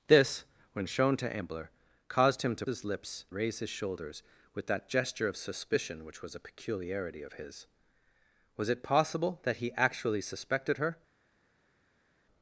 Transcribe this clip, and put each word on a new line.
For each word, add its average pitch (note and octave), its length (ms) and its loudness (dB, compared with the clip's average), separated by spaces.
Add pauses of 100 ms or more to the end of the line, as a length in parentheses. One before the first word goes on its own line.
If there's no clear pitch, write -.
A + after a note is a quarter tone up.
This, C#3 380 6 (280)
when G2+ 120 -2
shown C3 320 4
to A#2 200 -4
Ambler, E2 360 -6 (360)
caused C3 340 4
him A#2+ 140 2
to G#2+ 120 -6
his A#2 180 -4
lips - 480 -6
raise G#2+ 260 -2
his A2 100 -4
shoulders E2+ 540 -6 (300)
with - 140 -6
that G2 220 -2
gesture B2 380 0
of F#2+ 100 -2
suspicion - 680 -4
which D#2 160 -14
was E2+ 140 -10
a - 40 -12
peculiarity F2+ 840 -6
of C#2+ 120 -12
his. C#2+ 340 -14 (880)
Was G#2+ 120 -2
it B2 140 0
possible D#3+ 600 2
that A#2+ 140 0
he A#2+ 160 -2
actually A#2 480 2
suspected C3+ 560 -2
her? D#3+ 200 -2 (1400)